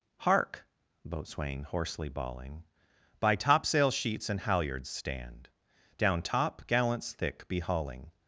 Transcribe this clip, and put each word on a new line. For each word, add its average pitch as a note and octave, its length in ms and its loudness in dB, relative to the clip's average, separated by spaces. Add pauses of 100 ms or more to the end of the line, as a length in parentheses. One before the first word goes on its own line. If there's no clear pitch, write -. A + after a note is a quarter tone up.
(180)
Hark! - 480 2 (380)
boatswain D2 580 -4
hoarsely E2 460 -4
bawling, C2+ 540 -8 (560)
By G#2+ 160 6
topsail C#3+ 560 4
sheets A2 380 -4
and G2 120 0
halyards D2 480 0
stand! A#1+ 600 -8 (480)
Down F#2 240 4
top C3 460 -2
gallants A#2+ 460 2
thick - 360 -4
be F2+ 100 0
hauling! D2 520 -2 (160)